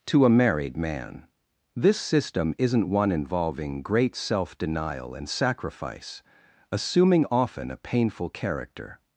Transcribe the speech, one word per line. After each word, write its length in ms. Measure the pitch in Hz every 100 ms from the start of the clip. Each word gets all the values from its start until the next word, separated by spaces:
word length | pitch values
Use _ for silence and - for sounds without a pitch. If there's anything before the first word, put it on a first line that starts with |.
| -
To 180 | 147
a 40 | 127
married 460 | 117 123 76 71
man, 520 | 69 80 71 55 60 - _ _ _ _
this 220 | - 160 214
system 560 | - 151 - - 80 -
isn't 320 | 127 120 85
one 240 | 101 101
involving 720 | 82 71 90 82 69 73 69
great 340 | 69 107 127 -
self 400 | - 104 90 -
denial 580 | 82 80 80 67 62
and 140 | 65 71
sacrifice, 960 | - 127 123 78 - 69 55 - - _ _ _ _ _
assuming 540 | 104 - 175 185 175 143
often 400 | 123 123 - 64
a 60 | 64
painful 540 | - 123 113 - 87
character. 680 | - 104 73 60 - 53 - _